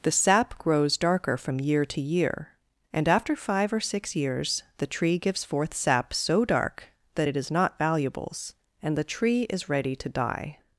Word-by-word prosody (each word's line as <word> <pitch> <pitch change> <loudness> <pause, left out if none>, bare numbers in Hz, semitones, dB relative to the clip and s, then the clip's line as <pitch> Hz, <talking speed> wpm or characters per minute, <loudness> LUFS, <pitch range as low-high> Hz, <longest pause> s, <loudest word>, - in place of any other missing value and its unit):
The 155 - +2
sap 200 +8 +5
grows 150 -2 +3
darker 170 -7 +1
from 130 0 -4
year 145 +1 +2
to 150 +2 -5
year, 155 +1 -1 0.4
and 155 +1 -1
after 230 - +4
five 205 -5 0
or 220 - +1
six 205 -3 -3
years 140 -1 -1 0.2
the 140 - -2
tree 170 +3 0
gives 195 +1 -1
forth 150 +2 -3
sap 120 0 +2
so 170 +9 +3
dark 245 - 0 0.3
that 155 -3 +1
it 145 - -1
is 140 +2 -3
not 185 +3 +2
valuables, 155 -4 -2 0.3
and 155 0 -2
the 150 - +1
tree 235 +9 +1
is 185 -1 -4
ready 135 -2 -1
to - - -7
die. - - -4
155 Hz, 185 wpm, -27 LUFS, 145-185 Hz, 0.4 s, sap